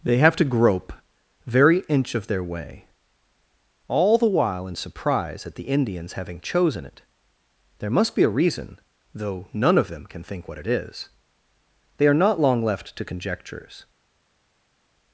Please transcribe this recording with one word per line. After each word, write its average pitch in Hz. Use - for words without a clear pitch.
They 123
have 156
to 160
grope 117
very 143
inch 135
of 107
their 95
way; 82
all 180
the 226
while 104
in 90
surprise 92
at -
the -
Indians 107
having 87
chosen 143
it. -
There 104
must 202
be 202
a 127
reason, 120
though 98
none 160
of 107
them 76
can 82
think 90
what 78
it 80
is. -
They 147
are 143
not 185
long 127
left 107
to 110
conjectures. -